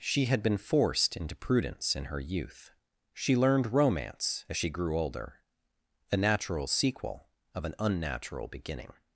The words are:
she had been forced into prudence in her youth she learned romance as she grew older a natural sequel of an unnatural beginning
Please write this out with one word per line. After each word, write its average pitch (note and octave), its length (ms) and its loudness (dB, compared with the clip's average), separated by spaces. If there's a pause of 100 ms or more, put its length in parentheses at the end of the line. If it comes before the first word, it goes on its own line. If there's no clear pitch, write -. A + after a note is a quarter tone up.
she C#3 220 2
had A#2 160 2
been G#2+ 160 4
forced - 580 2
into D#2 200 -6
prudence - 600 0
in C#2 100 -4
her C#2+ 140 -6
youth D2 520 -6 (420)
she - 220 2
learned B2+ 360 4
romance G#2+ 800 0
as - 80 -4
she - 100 0
grew D#2+ 300 0
older B1 460 -4 (680)
a G2 60 2
natural F#2+ 480 0
sequel - 600 -2 (260)
of - 120 -6
an E2 120 -4
unnatural D2+ 720 -2
beginning B1 460 -10 (220)